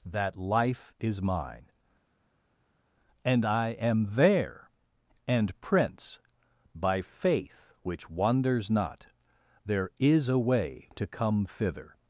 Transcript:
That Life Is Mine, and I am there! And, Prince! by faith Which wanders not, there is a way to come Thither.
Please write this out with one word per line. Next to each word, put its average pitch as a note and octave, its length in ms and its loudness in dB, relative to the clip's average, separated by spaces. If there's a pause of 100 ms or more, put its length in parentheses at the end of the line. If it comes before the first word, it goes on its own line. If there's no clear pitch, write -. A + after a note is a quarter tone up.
That G2 300 -4
Life A2 640 -2
Is G#2+ 220 -2
Mine, D#2 500 -4 (1500)
and B2 200 2
I A2+ 260 0
am A2 400 0
there! B2+ 580 2 (580)
And, A2 360 0
Prince! - 560 0 (560)
by F#2+ 260 0
faith - 800 -4
Which - 300 -8
wanders A#2 580 0
not, G#2 380 -2 (580)
there G2 340 -2
is C#3+ 300 2
a C3 100 2
way A#2 580 -2
to G2+ 100 -4
come G#2 400 0
Thither. - 500 -6 (140)